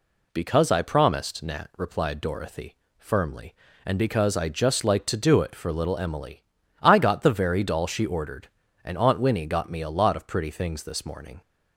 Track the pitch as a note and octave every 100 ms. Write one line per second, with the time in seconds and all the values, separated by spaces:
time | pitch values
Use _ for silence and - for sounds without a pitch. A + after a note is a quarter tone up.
0 | _ _ _ - F2 - D#3+ E2+ F2 D3
1 | C#3 C#2+ - - D#2+ D2+ - - F2+ -
2 | D#2 D2 E2 C#2+ - - - _ _ _
3 | - G#2 D#2+ B1 A1+ _ _ _ - F#2+
4 | A2+ A2+ G#2 G2 D#2+ D#2 B2 - A2 G2
5 | - A2+ D#3 B2+ D2+ - F2 D#2+ E2 F#2
6 | F2+ D2+ C2+ - _ _ _ _ - G3+
7 | A2+ G2+ D#3 G2+ F2+ F#2 G2+ D#2+ F2 -
8 | G#2+ E2+ D2 C#2 - _ _ _ - F2
9 | B2 F#2+ C3 G#2 D#2 E2+ - E2+ D#2 E2
10 | G#2 D2+ - F#2+ D#2+ - F2 D2+ - -
11 | D2+ C#2+ D2 F#2 _ _ _